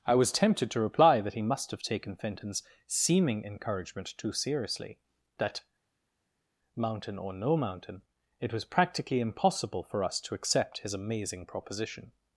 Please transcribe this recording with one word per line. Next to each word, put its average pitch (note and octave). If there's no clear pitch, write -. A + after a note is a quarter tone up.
I A#2+
was B2+
tempted G3
to A#2
reply C3
that G2+
he A2+
must B2
have -
taken G2+
Fenton's G2+
seeming C#3
encouragement G2+
too G#2+
seriously, A2
that, -
mountain A2
or F#2+
no A#2+
mountain, G2
it A#2
was A2
practically -
impossible A2+
for G2+
us -
to -
accept -
his G2+
amazing G2
proposition. G#2